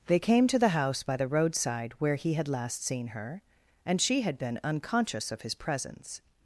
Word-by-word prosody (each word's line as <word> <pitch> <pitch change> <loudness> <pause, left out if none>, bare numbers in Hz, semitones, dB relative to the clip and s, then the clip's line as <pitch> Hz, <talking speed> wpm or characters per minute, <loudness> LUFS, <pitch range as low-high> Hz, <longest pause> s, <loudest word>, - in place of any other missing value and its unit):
They 175 0 +5
came 235 +7 +6
to 260 +1 +3
the 235 -2 +6
house 135 - 0
by 135 +1 -2
the 135 0 0
roadside 130 -6 0
where 150 -1 0
he 160 +4 -2
had 160 -1 -2
last 120 -4 -4
seen 125 -2 -3
her 115 - -10 0.4
and 180 +2 +1
she 260 +8 +4
had 185 - -2
been 120 -3 -5
unconscious 155 - -1
of 110 - -8
his 115 -1 -4
presence. - - -6
145 Hz, 205 wpm, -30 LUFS, 120-180 Hz, 0.4 s, came